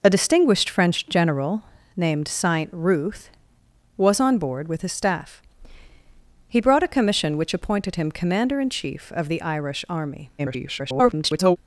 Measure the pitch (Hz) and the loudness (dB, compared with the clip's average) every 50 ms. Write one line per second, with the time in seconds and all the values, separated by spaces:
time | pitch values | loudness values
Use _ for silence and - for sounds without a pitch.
0 | - 196 185 190 - - 320 349 359 269 196 - - - - - 180 175 170 - | 6 4 4 4 2 4 4 4 6 4 4 2 0 -2 2 2 2 2 2 0
1 | - - - 180 170 165 147 139 135 151 202 220 - - - - _ _ _ 190 | -4 0 0 2 2 2 0 0 -2 -2 -4 -4 -6 -12 -20 -20 _ _ _ -2
2 | 175 160 151 147 151 - - - - 175 165 160 156 - - 170 160 185 190 151 | -2 0 0 -2 -4 -4 -4 -2 0 0 0 0 -2 -6 -8 -2 0 2 2 2
3 | 143 208 - - - - - _ _ _ _ _ _ _ _ _ _ _ _ - | 0 -4 -8 -10 -20 -20 -20 _ _ _ _ _ _ _ _ _ _ _ _ 2
4 | 190 196 202 - 262 262 262 208 165 135 127 135 151 160 160 160 - 180 - - | 2 4 4 4 2 2 2 2 0 -2 -4 -6 -6 -6 -6 -6 -4 -8 -6 -2
5 | - 196 175 - - - - - _ - _ _ - - - - - - - - | 0 0 0 -2 -6 -14 -20 -20 _ -20 _ _ -20 -20 -20 -20 -20 -20 -20 -20
6 | _ - - - _ _ _ _ _ _ - 240 208 262 269 302 359 330 - 277 | _ -20 -20 -20 _ _ _ _ _ _ -2 2 4 4 4 4 2 2 2 2
7 | 220 202 208 - - 151 151 151 165 - - 180 - - 208 202 - 190 - 175 | 2 2 2 0 -2 -2 -2 -2 -2 -4 -4 -6 -4 -2 -2 -2 -2 -4 -4 -4
8 | 156 156 - - 175 175 180 202 240 254 277 277 269 254 - - - 139 143 147 | -4 -4 -2 -2 -2 0 0 0 0 0 0 -2 -2 -2 -4 -6 -8 -8 -8 -10
9 | - - - - 160 147 165 - - 165 156 151 147 139 139 - - - 175 160 | -14 -8 -6 -6 -4 -4 -4 -4 -2 -4 -4 -4 -4 -6 -6 -8 -8 -6 -6 -4
10 | 156 143 135 - 151 - _ - 143 139 127 127 - - - - 139 - 131 135 | -4 -6 -8 -12 -16 -20 _ -6 -6 -4 -4 -6 -8 -8 -8 -8 -8 -4 2 2
11 | - 247 - 156 151 - 156 156 185 185 175 - _ | 4 4 4 0 0 0 0 4 4 4 4 4 _